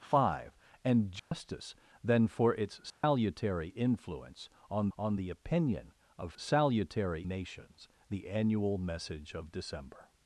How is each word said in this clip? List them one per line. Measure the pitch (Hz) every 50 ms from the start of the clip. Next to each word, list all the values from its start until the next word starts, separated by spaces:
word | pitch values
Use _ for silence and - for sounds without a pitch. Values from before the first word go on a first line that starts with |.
Five, | - - - 143 131 101 78 67 58 57 _ _ _ - - _ -
and | 131 123 117 104 98
justice | 87 - _ _ 170 - - - - - - - - - _ _ - - -
than | 107 117 117 113
for | 107 - - 120 117 -
its | 113 107 98 - - -
salutary | - _ _ - 151 143 127 110 101 - - - 104 92 85 80 87
influence | - 113 120 127 120 - - 92 82 65 62 64 - - - - _ - - -
on | 98 104 104 101 -
on | - 104 107 104
the | 101 95 90
opinion | 85 _ _ - 160 175 165 135 101 69 - - _ _ _ _ _ -
of | 90 87 -
salutary | - - - 151 147 151 143 120 110 98 - - 117 101 90 85 80 90
nations, | 90 92 92 92 - - - - _ - _ - _ _ _ _ _
the | 104 95 -
annual | 87 98 107 110 110 107 107 101 101 101
message | 95 92 87 82 85 - - - 76 76 - -
of | 85 80 78
December. | - 92 - - - 78 69 67 - - - _ _ _ _